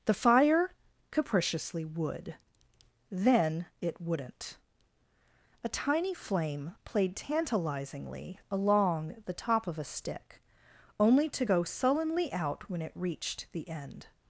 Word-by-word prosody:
The 215 Hz, -, +5 dB
fire 295 Hz, -, +6 dB, 0.4 s
capriciously 175 Hz, -, 0 dB
would, 160 Hz, 0 st, -5 dB, 0.8 s
then 185 Hz, -5 st, +3 dB
it 170 Hz, 0 st, -4 dB
wouldn't. 165 Hz, -7 st, -6 dB, 1.1 s
A 235 Hz, -, -2 dB
tiny 325 Hz, -, 0 dB
flame 160 Hz, -, -3 dB
played 195 Hz, -4 st, 0 dB
tantalizingly 185 Hz, -, -3 dB
along 195 Hz, -5 st, +2 dB
the 180 Hz, -, -5 dB
top 225 Hz, +3 st, 0 dB
of 165 Hz, -2 st, -4 dB
a 150 Hz, -, -5 dB
stick -, -, -8 dB, 0.6 s
only 255 Hz, +9 st, +6 dB
to 260 Hz, -, -1 dB
go 190 Hz, -8 st, +3 dB
sullenly 315 Hz, -, +1 dB
out 155 Hz, -2 st, -4 dB
when 175 Hz, -3 st, -4 dB
it 160 Hz, -, -7 dB
reached 175 Hz, -3 st, -4 dB
the 170 Hz, 0 st, -7 dB
end. 145 Hz, -5 st, -10 dB
185 Hz, 120 wpm, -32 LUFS, 160-250 Hz, 1.1 s, fire